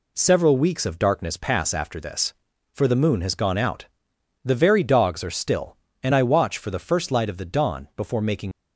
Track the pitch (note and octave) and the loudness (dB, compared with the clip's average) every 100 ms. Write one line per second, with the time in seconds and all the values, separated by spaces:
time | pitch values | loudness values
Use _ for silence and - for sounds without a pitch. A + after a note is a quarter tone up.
0 | _ - - F3+ E3 C3 E3 E3+ G2 E2+ | _ -4 2 4 6 4 2 -2 -6 0
1 | G2+ G2 E2+ - - A2+ D#2 D#2+ D2+ E2 | 0 0 -4 -6 -2 -2 -2 -4 -6 -8
2 | C#2 - - _ _ _ _ - C3+ B2 | -10 -6 -8 _ _ _ _ -2 0 2
3 | D#3+ G#2+ F#2 - G2+ F#2 A#2 - - _ | 2 0 -2 -2 -2 0 -2 -6 -16 _
4 | _ _ _ _ B2 B2 E3+ G#3+ B2+ C3 | _ _ _ _ -4 2 4 4 4 4
5 | F#2+ F2 F2+ - - F#2+ - _ _ _ | 4 0 -8 -8 -2 -4 -4 _ _ _
6 | C3 C#3 B2 D#3 B2+ - G#2+ F2+ - F3 | 0 2 4 2 0 -4 -6 -8 -2 -2
7 | - B2 G#2+ F2+ F2+ C#3 C3+ C2+ C#2 - | 0 -2 -2 -6 -4 -2 -2 -4 -12 -10
8 | G2+ A#2 G#2+ G2+ G2 - _ | -4 -2 -2 -4 -6 -12 _